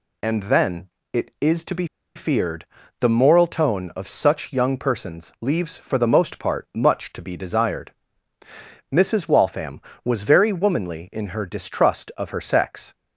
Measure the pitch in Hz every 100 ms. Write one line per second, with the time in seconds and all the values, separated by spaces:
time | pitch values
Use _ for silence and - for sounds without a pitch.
0 | _ _ 110 113 98 143 120 87 92 _
1 | _ 123 - _ 147 170 - 175 175 _
2 | _ - - 127 87 80 - _ - _
3 | 120 117 135 170 175 - 147 98 92 -
4 | 98 - 147 156 - 127 127 131 139 120
5 | - 85 - _ 117 165 160 - - 127
6 | 117 143 175 - 98 76 - 110 147 -
7 | - - 87 87 90 110 113 78 73 _
8 | _ _ _ _ - - - - _ 143
9 | 190 214 - 135 95 95 76 69 - -
10 | 123 113 101 160 220 185 202 147 90 82
11 | 90 113 101 101 92 101 - - 147 -
12 | - - 95 87 - 127 - - - _
13 | _